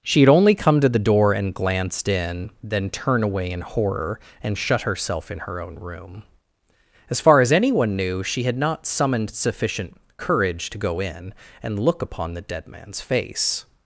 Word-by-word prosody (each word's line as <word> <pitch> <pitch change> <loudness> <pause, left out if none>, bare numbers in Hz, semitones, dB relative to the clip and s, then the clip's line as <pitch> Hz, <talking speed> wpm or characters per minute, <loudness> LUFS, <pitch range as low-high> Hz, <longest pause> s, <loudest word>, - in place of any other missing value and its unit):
She - - +2
had 135 - +9
only 195 +9 +8
come 155 -6 +3
to 135 - +5
the 115 -2 +1
door 105 -1 +4
and 100 -1 -3
glanced 95 0 -3
in, 90 0 -3
then 105 -3 -3
turn 125 0 -1
away 95 -3 -2
in 90 0 -7
horror 100 +2 -3 0.2
and 105 -1 -4
shut - - 0
herself - - -4
in - - -9
her 90 0 -8
own 85 0 -12
room. 90 +4 -14 0.9
As - - -1
far 155 -4 +8
as 125 - +3
anyone 165 - +3
knew, 95 0 -3
she 125 +6 -2
had 125 0 -1
not 155 +3 -2
summoned 125 -8 0
sufficient 110 -1 -4 0.2
courage 90 -3 -1
to - - -12
go 85 - -3
in 95 0 -7 0.3
and 105 -2 -5
look 170 +10 +1
upon 85 -2 -7
the 85 - -9
dead - - -10
man's - - -11
face. - - -1
100 Hz, 185 wpm, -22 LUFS, 90-125 Hz, 0.9 s, had